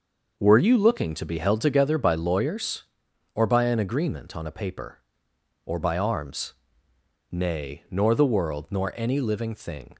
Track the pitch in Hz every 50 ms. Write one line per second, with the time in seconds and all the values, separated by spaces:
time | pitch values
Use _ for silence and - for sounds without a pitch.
0 | _ _ _ _ _ _ _ _ 104 101 104 120 165 220 254 220 196 226 233 -
1 | 101 80 80 - 85 76 82 80 85 98 107 110 156 151 127 139 139 139 156 147
2 | 117 90 82 80 82 87 90 98 117 147 196 226 - - - - _ _ _ _
3 | _ _ _ _ _ _ _ 113 113 104 120 120 120 120 120 113 104 92 107 143
4 | 175 151 85 69 - - - 82 80 80 - - 107 95 - - 58 57 - _
5 | _ _ _ _ _ _ _ _ _ _ _ _ _ - 85 85 76 85 82 87
6 | 98 110 110 82 73 71 - - - - _ _ _ _ _ _ _ _ _ _
7 | _ _ _ _ _ _ - 87 90 87 82 76 71 69 71 71 _ _ 92 95
8 | 101 110 117 117 147 131 113 98 85 80 76 73 76 _ 101 95 95 - - -
9 | 113 117 131 143 135 107 107 101 117 113 110 - - - 78 73 - - -